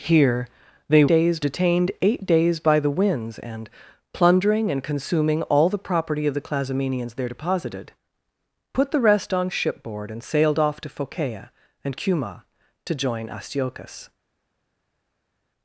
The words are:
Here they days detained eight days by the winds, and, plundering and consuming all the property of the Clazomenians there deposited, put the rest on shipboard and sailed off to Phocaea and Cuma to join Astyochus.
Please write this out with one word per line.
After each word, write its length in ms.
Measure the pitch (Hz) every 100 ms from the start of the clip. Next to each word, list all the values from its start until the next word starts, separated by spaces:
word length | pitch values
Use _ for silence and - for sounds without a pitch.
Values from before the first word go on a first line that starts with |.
Here 460 | - 165 135 123 123 _ _ _ _
they 160 | 151 147
days 320 | 160 170 160
detained 500 | 143 - 180 175 175 -
eight 280 | 196 226 190
days 320 | 165 170 160
by 180 | 156 151
the 140 | 143
winds, 480 | 147 208 139 113 113
and, 280 | - 113 113 - - _ _
plundering 560 | - 175 185 202 214 214
and 140 | 135
consuming 580 | 139 143 - 165 151 156
all 240 | - 143 170
the 120 | 196
property 480 | - 175 - 151 147
of 80 | 135
the 40 |
Clazomenians 760 | - 143 135 135 135 127 120 123
there 120 |
deposited, 680 | 123 120 165 185 123 95 - _ _ _ _ _ _ _ _
put 180 | - 269
the 80 | 285
rest 340 | 226 208 -
on 160 | 185 180
shipboard 600 | - 156 - 117 104 104
and 100 | 110
sailed 380 | - 151 156 151
off 220 | 151 147
to 80 | -
Phocaea 600 | - 139 - 139 104 123 _ _ _
and 100 | 139
Cuma 480 | 131 196 175 107 90 _ _ _ _
to 120 | -
join 340 | 147 135 117 113
Astyochus. 800 | 107 - 143 127 - - - - _ _ _ _ _ _ _ _ _ _ _ _ _ _ _